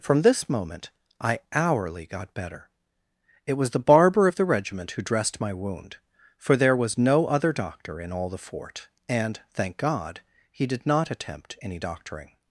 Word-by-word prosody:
From 145 +1 +2
this 245 +2 +5
moment 85 -7 -5 0.3
I 115 0 -1
hourly 95 - -1
got - - -11
better. - - -11 0.8
It 140 - -1
was 135 -1 0
the 135 - -1
barber 170 - +7
of 180 -1 +2
the 195 - +2
regiment 100 - -2
who - - -6
dressed 110 -1 -2
my 105 -2 -3
wound, 95 -1 -10 0.4
for 140 - +3
there 130 0 +5
was 115 -4 -1
no 135 +6 +4
other 155 +3 +1
doctor 80 - -8
in 85 +1 -10
all 90 0 -5
the 95 - -9
fort, - - -13 0.2
and, 110 -3 -2
thank 95 -5 -5
God, - - -4 0.3
he 135 - -3
did 130 0 -6
not 150 +2 +2
attempt - - -10
any 90 -3 -10
doctoring. - - -11
120 Hz, 180 wpm, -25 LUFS, 95-150 Hz, 0.8 s, barber